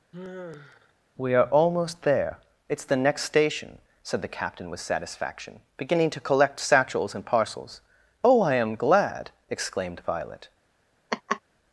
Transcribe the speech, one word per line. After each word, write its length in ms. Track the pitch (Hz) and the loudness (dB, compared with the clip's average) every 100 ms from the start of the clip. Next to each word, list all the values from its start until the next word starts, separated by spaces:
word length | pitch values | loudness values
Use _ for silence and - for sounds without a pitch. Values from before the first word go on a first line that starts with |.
| _ 175 185 185 175 147 143 - _ _ _ - | _ -18 -16 -14 -14 -16 -20 -20 _ _ _ -6
"We 140 | 131 | 2
are 160 | 123 - | 4 6
almost 540 | 147 170 175 170 - | 4 4 0 -4 -2
there; 380 | 147 127 80 - _ _ _ | 2 2 0 -6 _ _ _
it's 160 | 143 | -8
the 120 | - 131 | -2 2
next 260 | 135 143 | 2 0
station," 580 | - 156 151 - - - _ _ | 2 2 2 -2 -12 -18 _ _
said 180 | - 113 | -6 -6
the 80 | 98 | -6
captain 400 | - 90 - 90 | -6 -8 -6 -12
with 120 | 87 | -10
satisfaction, 800 | - 82 85 - 67 - - - _ - | -4 -4 -4 -8 -10 -8 -18 -18 _ -12
beginning 320 | 131 170 160 | 0 2 2
to 100 | 139 | 0
collect 380 | - 135 139 - | 0 4 4 2
satchels 560 | - 139 127 110 101 | 4 4 4 -2 -4
and 100 | 104 | -6
parcels. 560 | - 117 107 - 65 - _ _ _ _ | 0 0 0 -4 -16 -20 _ _ _ _
"Oh, 200 | 233 254 | 4 4
I 100 | 170 | 4
am 220 | 127 110 | 2 0
glad!" 560 | 110 123 190 147 - - _ _ | -2 2 4 2 -6 -14 _ _
exclaimed 520 | - - - 90 87 | -8 -6 -6 -6 -6
Violet. 480 | - 85 62 - - _ _ _ _ _ _ - - - _ _ _ | -6 -6 -8 -14 -20 _ _ _ _ _ _ -8 -4 -8 _ _ _